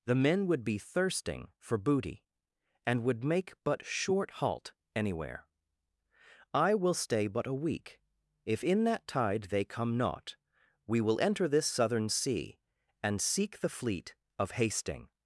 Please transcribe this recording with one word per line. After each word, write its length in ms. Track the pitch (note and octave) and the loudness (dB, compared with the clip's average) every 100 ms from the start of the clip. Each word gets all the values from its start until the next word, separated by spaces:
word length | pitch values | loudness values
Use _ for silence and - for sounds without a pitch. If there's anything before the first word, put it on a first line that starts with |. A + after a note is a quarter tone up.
The 100 | - | 2
men 320 | B2+ C#3 F#3 F#3+ | 4 4 4 2
would 160 | D3+ | 0
be 140 | A2+ G#2 | 0 -4
thirsting 720 | - F3+ F#3 - - C2 - _ | -2 -2 0 -2 -4 -8 -12 _
for 180 | - A2+ | -4 -2
booty, 460 | A2 C#3 E2+ - _ _ _ _ _ _ | 2 2 0 -10 _ _ _ _ _ _
and 180 | - B2 | -2 0
would 200 | A#2 A#2 | 0 0
make 300 | C3+ F3 F#3 - | 0 -2 -4 -6
but 220 | D3 C#3+ | -2 -2
short 460 | - - - F#3+ - | -4 -4 0 0 -2
halt 420 | - B2+ D2 - _ _ | -2 -2 -2 -10 _ _
anywhere. 520 | A2 G#2 E2 C#2+ - _ _ _ _ _ _ _ _ - - _ | -2 -2 -2 -6 -10 _ _ _ _ _ _ _ _ -20 -20 _
I 200 | C#3 E3+ | 2 4
will 180 | G#3+ F3+ | 4 2
stay 340 | E3+ - A2+ G#2 | 0 0 0 2
but 200 | G#2+ A#2+ | -2 -4
a 60 | |
week. 480 | C3+ D#3+ G2 - - _ _ _ _ | -2 -2 -4 -8 -20 _ _ _ _
If 180 | - A2 | -2 0
in 200 | C#3+ G3+ | 2 2
that 220 | A3+ A3+ - | 2 0 -2
tide 360 | C#3 A2 G#2+ | 0 0 0
they 200 | G2 G2+ | 0 -2
come 340 | G2 - A#2 A#2 | -2 -2 -2 0
not 380 | A2+ - - - _ _ _ _ - | 0 -2 -12 -16 _ _ _ _ 0
we 80 | A#2 | 2
will 220 | A2 A2 | 4 4
enter 260 | F#3 G#3 E3 | 2 2 2
this 200 | D3 D3 | 2 2
southern 420 | - A2+ A#2 G#2+ | 0 2 2 0
sea 500 | - C#3+ G2+ C2 - _ _ _ _ | -2 -2 -2 -4 -14 _ _ _ _
and 200 | G#2+ G2+ | -2 0
seek 380 | - - G#3 - | 0 0 -2 -2
the 100 | E3+ | -6
fleet 440 | - A#2+ F2+ - - _ - | -2 -4 -4 -6 -20 _ -6
of 140 | G2 | -4
Hasting. 560 | - A2+ - - C2+ A#1+ _ | 0 0 0 -6 -8 -14 _